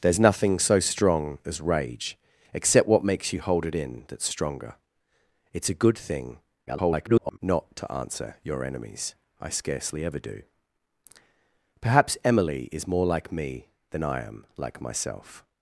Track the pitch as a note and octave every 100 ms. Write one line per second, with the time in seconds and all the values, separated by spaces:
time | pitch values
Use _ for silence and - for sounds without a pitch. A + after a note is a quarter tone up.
0 | F2+ G#2 A2 G2 G2+ F#2 - G2+ - -
1 | G2 E2 D2+ C#2+ - - D#2+ D#2+ B1+ A#1+
2 | - - _ _ _ - - C3 - A2
3 | G2 F#2 - F2+ F#2+ F2 D#2+ E2 C2+ A#1+
4 | - - - - D2+ C#2 A1+ - _ _
5 | _ _ _ _ _ F2 - F2 A2+ A2+
6 | - C#2+ B1 A#1+ _ _ - - F2 D#2
7 | - A#2 - - F#2 E2+ - - - C2+
8 | B1 - A1 - - C#2 C2 C2 A1 -
9 | - _ _ _ - - - C2+ - D2+
10 | E2 C#2+ A1+ G1+ - _ _ _ _ _
11 | _ - _ _ _ _ _ _ A#2 C#3
12 | - - B2 A#2 E2+ C#2 A#1+ D#2 F#2 F2+
13 | F2+ E2 - E2 C#2+ B1+ - _ _ D#2+
14 | D2+ B1+ A1 G#1+ - - B1+ - A#1+ A1
15 | - G1+ - - _ _